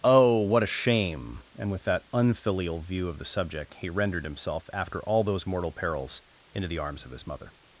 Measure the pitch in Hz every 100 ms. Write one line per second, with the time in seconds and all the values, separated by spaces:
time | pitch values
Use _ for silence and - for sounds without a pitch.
0 | 123 131 123 117 101 117 107 - 123 113
1 | 92 76 57 58 - - 107 95 - 90
2 | - 123 120 110 110 95 87 82 82 92
3 | 90 76 - - 85 78 73 - 92 87
4 | 104 87 78 73 - 80 - 98 92 -
5 | - 110 104 95 98 92 85 - 87 76
6 | 65 - - - - 104 90 82 73 71
7 | 64 62 - 71 - - _ -